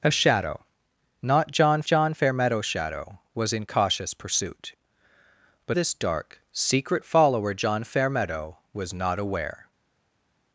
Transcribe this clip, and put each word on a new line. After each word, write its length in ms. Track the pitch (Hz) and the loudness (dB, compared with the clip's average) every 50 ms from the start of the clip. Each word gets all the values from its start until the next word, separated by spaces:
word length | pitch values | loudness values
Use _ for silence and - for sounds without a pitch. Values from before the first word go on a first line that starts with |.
| - | 2
A 60 | 151 | 2
shadow 560 | 151 - - 160 120 101 87 76 76 - _ _ _ _ _ _ _ _ _ _ _ _ | 2 4 4 4 4 2 0 -4 -8 -8 _ _ _ _ _ _ _ _ _ _ _ _
not 300 | - 123 139 156 156 - | 0 2 2 2 2 0
John 320 | - - 156 151 151 151 151 | 2 4 4 4 4 2 2
John 320 | - 165 156 156 156 156 | 2 2 2 2 2 0
Fairmeadow's 500 | - 151 135 131 127 123 123 117 107 101 | 2 0 0 2 2 0 2 0 0 -2
shadow 560 | - - 92 80 78 78 71 71 - 104 - _ _ _ | -4 -4 -4 -4 -4 -4 -6 -10 -12 -14 -20 _ _ _
was 180 | 113 113 110 | -4 -2 -2
in 140 | 117 110 107 | -2 -4 -6
cautious 480 | - - 117 101 95 - - 98 - - | 0 2 2 2 2 2 -4 -4 -8 -10
pursuit; 580 | - - 104 - - 98 87 - _ - - - _ _ _ _ _ _ _ _ _ _ _ _ _ _ _ _ _ _ | -10 -8 -4 -2 -2 -2 -4 -8 _ -18 -18 -18 _ _ _ _ _ _ _ _ _ _ _ _ _ _ _ _ _ _
but 100 | - - | -2 -2
this 180 | 175 170 - | -2 0 -2
dark, 480 | - _ - 92 82 76 - _ - _ _ _ | -4 _ -2 -2 -2 -2 -6 _ -20 _ _ _
secret 540 | _ - - - - 135 135 - 180 - - | _ -6 -2 0 0 0 0 0 -4 -4 -2
follower 480 | - - 160 156 143 127 113 101 104 | 2 4 6 6 6 4 2 0 -2
John 320 | 98 92 - 110 107 107 113 | -2 -2 -2 -2 -2 -2 -4
Fairmeadow 760 | - - 139 131 135 139 127 104 87 82 80 78 78 80 _ _ _ | -2 -2 0 0 0 0 -2 -2 -2 -4 -6 -8 -10 -14 _ _ _
was 220 | _ 104 95 85 87 | _ -8 -8 -6 -6
not 240 | 90 92 90 87 98 | -4 -2 -2 -2 -2
aware. 480 | 101 101 98 85 78 - - - - _ _ _ _ _ _ _ _ _ _ _ _ _ _ _ _ _ | -2 -4 -4 -4 -4 -6 -10 -14 -20 _ _ _ _ _ _ _ _ _ _ _ _ _ _ _ _ _